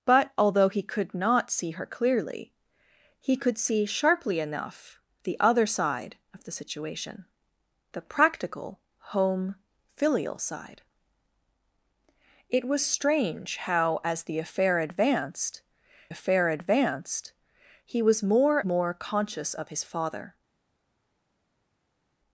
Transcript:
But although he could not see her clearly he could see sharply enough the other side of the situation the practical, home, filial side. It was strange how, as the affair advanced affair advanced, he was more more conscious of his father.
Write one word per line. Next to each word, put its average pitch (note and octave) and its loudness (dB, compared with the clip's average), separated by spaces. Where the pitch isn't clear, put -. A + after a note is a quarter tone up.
But C4 6
although G3 6
he G3 0
could G3 -4
not G#3 2
see E3 -2
her D#3+ -8
clearly - -2
he C4 2
could B3 0
see G#3+ 2
sharply A3 2
enough - -6
the - -4
other A3+ 4
side C#3+ -2
of - -20
the F3 -10
situation D#3 -10
the - -8
practical, - 0
home, F#3+ -2
filial C#4 -2
side. - -10
It B3 0
was C#4 0
strange C#4 0
how, E3 0
as E3 -2
the D#3 -4
affair F3+ 0
advanced E3+ -2
affair F#3 0
advanced, E3 -2
he A#3+ -2
was A3 4
more C4 4
more F3 0
conscious - -4
of - -8
his D3+ -6
father. D#3+ -6